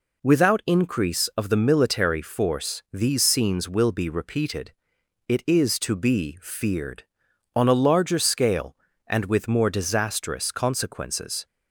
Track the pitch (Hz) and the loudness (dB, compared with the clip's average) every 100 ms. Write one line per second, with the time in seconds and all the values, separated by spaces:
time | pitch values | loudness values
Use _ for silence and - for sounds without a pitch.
0 | _ _ 127 143 180 220 - 175 180 - | _ _ 2 6 6 2 2 2 0 0
1 | 92 82 - - 101 107 117 156 123 - | -2 0 -4 -4 0 2 2 2 2 2
2 | 90 80 78 - 95 71 - - _ 95 | 0 0 -6 -2 -2 -2 -6 -10 _ -4
3 | 120 135 - - 107 92 87 95 117 95 | -2 2 2 2 2 0 -2 2 2 0
4 | 85 80 - 143 151 76 - _ _ _ | -4 -4 -4 -4 -4 -6 -10 _ _ _
5 | _ _ - 120 - 170 127 - - 98 | _ _ -4 -2 2 2 2 -2 -4 0
6 | 120 117 76 82 - - 107 87 69 62 | 0 0 -2 -10 -14 -4 -2 -2 -6 -12
7 | _ _ _ _ _ 120 123 127 139 170 | _ _ _ _ _ 2 4 4 4 2
8 | 180 165 - - 120 87 67 _ _ _ | 2 0 0 2 0 0 -4 _ _ _
9 | _ 110 95 107 - 117 107 98 87 107 | _ -2 0 0 2 2 2 0 -2 -2
10 | 107 - - 65 - - 123 131 - - | -2 -4 -6 -6 -6 -2 -2 -2 -6 -8
11 | 65 - - - - _ _ | -8 -8 -8 -10 -12 _ _